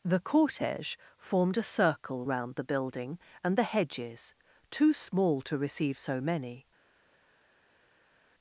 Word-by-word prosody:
The 185 0 +3
cortege 305 - +1 0.2
formed 185 +2 +1
a - - 0
circle 145 - +2
round 125 -1 -3
the 145 - -4
building 130 +3 -4 0.2
and 180 +2 +1
the 240 - +4
hedges, 125 - -2 0.4
too 305 +1 +6
small 185 - +2
to 150 +2 -3
receive 140 -1 -1
so 130 -2 -2
many. 135 -5 -4
150 Hz, 120 wpm, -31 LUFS, 130-190 Hz, 0.4 s, too